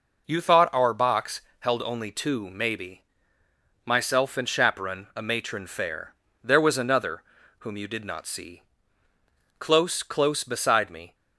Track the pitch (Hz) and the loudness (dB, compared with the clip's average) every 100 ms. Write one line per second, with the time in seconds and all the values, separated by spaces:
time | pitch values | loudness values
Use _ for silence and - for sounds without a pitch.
0 | _ _ - 160 - 170 170 131 127 110 | _ _ -6 -4 4 6 6 4 2 4
1 | 127 110 - - _ _ 123 120 113 120 | 2 2 -2 -14 _ _ -2 -2 -2 -6
2 | 107 - 151 131 95 95 113 104 90 92 | -6 -6 -4 -4 -6 -4 -4 -4 -10 -14
3 | _ _ _ _ _ _ _ _ - 120 | _ _ _ _ _ _ _ _ -2 -2
4 | - 131 131 - 123 - 123 - 95 95 | 2 0 0 -4 -4 2 2 2 -8 -8
5 | 101 - 110 117 - 104 95 - 90 80 | -12 -10 -4 -6 -6 -10 -10 -6 -6 -6
6 | - _ _ _ 117 143 156 131 123 131 | -12 _ _ _ 2 4 4 0 0 0
7 | 95 80 _ _ _ _ 117 101 101 110 | 0 -10 _ _ _ _ -10 -8 -8 -8
8 | 101 80 - - 85 87 _ _ _ _ | -8 -10 -8 -10 -12 -18 _ _ _ _
9 | _ _ _ _ _ _ - 160 175 - | _ _ _ _ _ _ 4 4 4 -4
10 | - - 147 151 - 120 - 113 98 82 | -6 0 2 0 -6 -2 4 4 2 -8
11 | 85 _ _ | -18 _ _